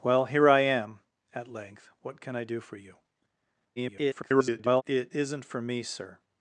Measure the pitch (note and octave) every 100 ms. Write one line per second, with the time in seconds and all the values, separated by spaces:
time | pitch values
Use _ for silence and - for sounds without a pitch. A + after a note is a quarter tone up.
0 | B2 B2+ B2+ D3 D3 C#3 C3+ B2+ G#2+ G#2+
1 | _ _ _ B2+ B2 A2+ G2+ G2+ - _
2 | B2+ C3 - B2 A2+ A#2 - G2+ G2 -
3 | _ _ _ _ _ _ _ B2 B2 G#2
4 | C#3+ - - C3+ C3 A#2 A#2+ B2+ - C3
5 | B2 D3 C#3+ D3 - B2+ A#2+ B2 A2+ -
6 | F#2+ F#2 _ _